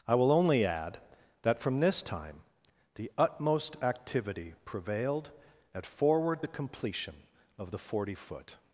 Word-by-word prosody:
I 115 - +5
will 125 +3 +6
only 150 - +6
add 80 -3 -4 0.4
that 115 +1 +3
from 135 0 0
this 180 +3 +5
time 80 - -6 0.5
the - - -9
utmost 155 0 +2
activity 125 -9 -3
prevailed 125 - -3 0.4
at - - -9
forward 160 +2 +2
the 150 - -3
completion 140 -3 -6 0.4
of - - -10
the - - -6
forty 100 -2 -4
foot. - - -14
130 Hz, 135 wpm, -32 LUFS, 105-155 Hz, 0.5 s, will